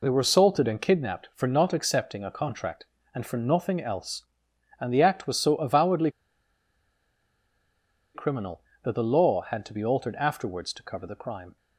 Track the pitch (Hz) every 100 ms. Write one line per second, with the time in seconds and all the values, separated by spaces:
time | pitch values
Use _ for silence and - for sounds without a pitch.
0 | 135 131 127 - 196 190 120 107 - 185
1 | 120 90 - - 127 135 185 160 - 131
2 | - 101 95 - 147 - 87 - - _
3 | _ 127 120 120 117 175 - 180 120 95
4 | - - _ _ _ _ _ _ 123 123
5 | 175 185 - - 151 147 143 143 175 175
6 | 156 _ _ _ _ _ _ _ _ _
7 | _ _ _ _ _ _ _ _ _ _
8 | _ - 147 135 98 85 _ _ - 113
9 | 113 143 175 95 - 110 - 104 110 135
10 | 120 98 147 - 107 90 82 - - 95
11 | 92 104 - 101 90 _ _